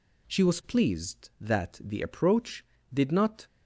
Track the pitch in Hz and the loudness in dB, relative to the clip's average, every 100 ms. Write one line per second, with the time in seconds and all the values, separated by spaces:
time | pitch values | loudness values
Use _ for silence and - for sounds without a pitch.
0 | _ _ _ - 185 170 - 240 165 85 | _ _ _ 2 2 2 -2 0 0 -2
1 | 87 - - _ 107 104 85 - - 104 | -6 -14 -20 _ -2 -2 -2 -10 -8 -6
2 | - - 165 233 - - _ _ _ 131 | -6 0 2 2 -2 -16 _ _ _ -2
3 | 135 175 214 220 - _ | 0 2 0 -2 -20 _